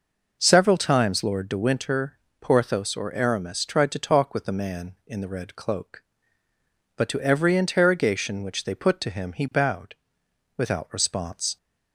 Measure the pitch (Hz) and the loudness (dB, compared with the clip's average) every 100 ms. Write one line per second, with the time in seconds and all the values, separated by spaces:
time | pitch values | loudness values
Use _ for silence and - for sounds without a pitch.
0 | _ _ _ _ - 175 190 185 - 135 | _ _ _ _ 6 6 6 2 4 4
1 | 110 92 110 98 98 101 117 131 - 135 | 4 0 -2 -2 -2 -2 0 0 -2 -4
2 | 135 _ _ _ - 127 117 104 101 - | -4 _ _ _ 2 2 4 -4 -4 -6
3 | 104 104 120 110 87 90 - 151 143 151 | -6 -2 0 0 -4 -6 -2 0 0 -2
4 | - 147 135 107 - 98 98 87 90 92 | 2 2 2 -4 -4 -4 -4 -6 -10 -16
5 | _ 110 95 95 87 - - 98 - - | _ -8 -6 -8 -10 -8 -4 -4 -6 -20
6 | _ _ _ _ _ _ _ _ _ - | _ _ _ _ _ _ _ _ _ -4
7 | 113 135 135 143 170 185 185 - 180 180 | -2 -2 0 2 4 2 2 4 4 4
8 | 113 98 - 101 98 - - 98 113 - | 2 0 -4 -6 -6 -6 -6 0 0 0
9 | 120 95 90 92 139 - 139 90 - - | -6 -6 -8 -6 -2 0 0 -2 -12 -20
10 | _ _ _ _ _ - 123 90 - - | _ _ _ _ _ -6 -2 -2 -4 -4
11 | - 98 85 - - - _ _ _ | -2 -2 -6 -6 -8 -8 _ _ _